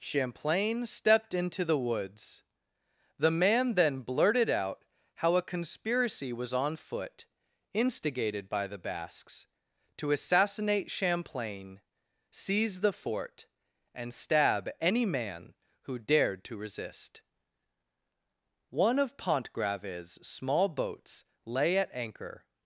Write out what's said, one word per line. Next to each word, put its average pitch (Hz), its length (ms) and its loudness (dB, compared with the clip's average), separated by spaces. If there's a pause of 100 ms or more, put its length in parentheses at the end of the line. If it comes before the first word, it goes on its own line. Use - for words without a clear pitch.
Champlain 185 840 0
stepped 214 480 4
into 180 280 0
the 156 140 4
woods. 107 640 -4 (760)
The 156 100 4
man 208 460 4
then 151 240 4
blurted 175 500 2
out 98 340 0 (320)
how 170 200 2
a 180 80 4
conspiracy 185 920 -2
was 120 220 -4
on 143 200 0
foot, - 520 -8 (440)
instigated 120 800 0
by 101 160 0
the 98 140 -8
Basques, - 680 -8 (520)
to 147 140 -2
assassinate 202 800 2
Champlain, 110 920 -4 (500)
seize 202 500 0
the 202 100 4
fort, - 540 -6 (480)
and 120 180 -8
stab 120 580 2 (120)
any 214 240 2
man 110 480 -4 (300)
who 127 160 -4
dared 113 460 2
to 113 120 -8
resist. - 640 -8 (1500)
One 208 260 4
of 277 200 -2
Pontgravé's 101 960 -2 (120)
small 147 420 0
boats 127 580 -4 (200)
lay 143 320 0
at 190 160 0
anchor. 110 540 -10 (180)